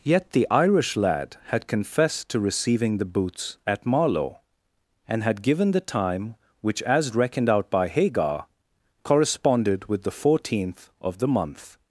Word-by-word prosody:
Yet 180 +5 +2
the - - +3
Irish 180 - +4
lad 100 -2 -1
had - - -2
confessed 155 +10 0
to 120 - -1
receiving 110 +2 +1
the 105 - -2
boots 90 -1 -4
at - - -1
Marlow, - - +1 0.7
and 110 0 -2
had 110 -3 -1
given 170 +9 +3
the 190 -1 +1
time 100 - -3 0.3
which, 110 -1 -2
as 130 -1 +1
reckoned 125 0 +1
out 105 -3 +2
by 95 -1 +1
Hagar, 75 -2 0 0.6
corresponded 125 -9 +2
with 105 -2 -3
the - - -3
fourteenth 115 - -1
of 90 0 -6
the 130 - +1
month. 85 - -3
110 Hz, 150 wpm, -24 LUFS, 100-145 Hz, 0.7 s, Irish